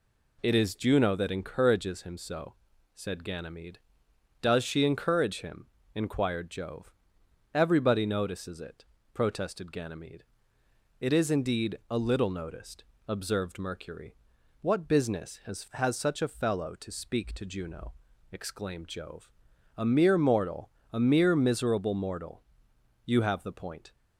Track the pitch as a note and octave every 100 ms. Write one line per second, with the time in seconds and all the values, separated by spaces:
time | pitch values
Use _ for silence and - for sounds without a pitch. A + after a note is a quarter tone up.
0 | _ _ _ _ A#2+ A2+ G#2 - B2 C#3
1 | A2 F#2+ F#2+ F#2+ F2+ - B2+ G#2+ F#2+ F2
2 | F2+ F2 - E2+ C#2 _ _ _ _ -
3 | - F2+ F2 F2+ E2+ E2+ E2+ F2 _ _
4 | _ _ _ _ A#2 B2 B2+ D3 C#3+ C#3
5 | - E3+ B2 - E2+ - - _ _ A2
6 | A2 - F#2+ E2+ F2 - E2 - - _
7 | _ _ _ _ _ D3 E3 E3 B2+ A2
8 | G#2+ G#2 G2+ F2+ - E2 C#2 - _ _
9 | _ - A2+ - F#2 - F2+ F2 E2 D#2+
10 | E2 E2+ _ _ _ _ _ _ _ _
11 | B2+ D#3 D#3 D3 B2+ A#2 A2+ - _ A#2
12 | A#2 C3+ G#2+ F2+ D#2+ E2 - - _ _
13 | - G#2 F#2 G#2 F2+ - F#2 F#2 - D#2+
14 | D2+ _ _ _ _ _ D#3+ G#3 D#3 D3+
15 | A#2+ F#2 E2 - - G2 - - B2+ A#2+
16 | D3 C#3 D#3 - A#2 F#2+ D#2+ E2+ - -
17 | - A#2+ F#2+ - G2 F#2+ E2+ D#2+ - -
18 | _ _ - F#2+ - - G2+ F2 E2+ -
19 | D#2 - - _ _ _ _ - A2+ C3
20 | F3+ F#3+ C#3+ A2 F2+ D#2+ - _ _ A#2
21 | B2 D3+ F3+ E3 B2+ A#2+ A#2+ A2 G#2 G2+
22 | F#2+ F2 E2+ - _ _ _ _ _ _
23 | - A#2+ G#2+ F#2+ G2+ - F2+ E2 - _
24 | _